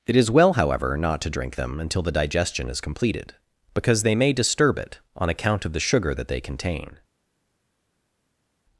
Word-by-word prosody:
It 120 Hz, -, +1 dB
is 125 Hz, -3 st, +5 dB
well, 170 Hz, +7 st, +8 dB
however, 65 Hz, -, 0 dB
not 80 Hz, -1 st, -2 dB
to 80 Hz, -, -3 dB
drink 65 Hz, -4 st, -7 dB
them 65 Hz, +4 st, -6 dB
until 85 Hz, +3 st, -3 dB
the 85 Hz, -, -3 dB
digestion 75 Hz, +4 st, -1 dB
is -, -, -4 dB
completed, 75 Hz, -, -4 dB, 0.4 s
because 115 Hz, -4 st, +2 dB
they 110 Hz, -1 st, +3 dB
may 135 Hz, +4 st, +4 dB
disturb 130 Hz, +2 st, +3 dB
it, -, -, -10 dB, 0.2 s
on -, -, -2 dB
account 105 Hz, -2 st, -1 dB
of 85 Hz, -, -5 dB
the 80 Hz, -, -3 dB
sugar -, -, +1 dB
that -, -, -9 dB
they 60 Hz, -, -3 dB
contain. 70 Hz, 0 st, -7 dB
85 Hz, 175 wpm, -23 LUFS, 75-115 Hz, 0.4 s, well